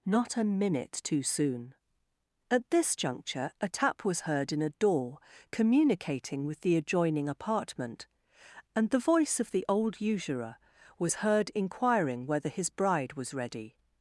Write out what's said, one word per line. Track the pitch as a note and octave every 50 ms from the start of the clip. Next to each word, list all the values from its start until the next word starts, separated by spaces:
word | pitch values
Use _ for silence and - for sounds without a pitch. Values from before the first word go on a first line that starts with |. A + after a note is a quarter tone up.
| _
Not | F#3 G3 A#3+ A#3+ - -
a | A#3+ A3
minute | G#3 G3 F#3+ G3+ G3+ E3 B2+ - - - - -
too | - D#3+ C#3+
soon. | C3 - - - D3 C#3+ B2+ A#2+ A#2+ B2+ - _ _ _ _ _ _ _ _ _ _ _ _ _ _ _
At | B3 B3+ A#3+ _
this | E4+ E4+ D#4+ - -
juncture | - - C#3 B2 - - - - C3+ B2+ D3+ - _
a | -
tap | F#3 - - C#4 C4+ - - -
was | G3+ F3 -
heard | - F3 D3+ C#3 C#3 C3+
in | D#3 D3+
a | D#3 D3+
door | D3+ _ G#3+ G#3 F3+ C#3 B2 B2 C#3 - _ - - - - _
communicating | - - A3 A3 B3 C#4+ D#4 C#4 A3 - - - C#3+ B2+ - - D3 C#3 C#3
with | D3 D3+ _
the | - F3+ E3+
adjoining | E3 D3+ - - F3 E3+ E3 D#3 D3+ C#3+ D3
apartment, | C#3 _ - G#3+ A3 G3+ - - - - B2+ A#2 G#2+ - - _ _ _ _ _ _ _ - - - - _ _ _
and | A3 A3 G#3+
the | - B3+
voice | - - E4 E4 D4+ - - -
of | A#3 -
the | - F#3+ -
old | - G3 G#3 A3 A3 F#3 -
usurer | G#3 G#3+ A3 F#3+ - - C#3 B2 A#2 A2+ A#2 _ _ _ _ _ - - - _
was | F3 E3 -
heard | - - G#3+ G#3 G#3+ G3+ -
inquiring | - G#3+ F#3+ F#3 - - B3+ B3 A#3+ G#3+ E3+ C3+ B2 A#2+ B2
whether | C#3 D3+ D3+ - D3
his | - - F3 -
bride | _ - F#3+ G3 F3+ D#3 C3+ B2 -
was | C3+ B2+ -
ready. | C3+ C3 A#2+ A#2 - A#2 A2 A2+ _ _ _ _ _ _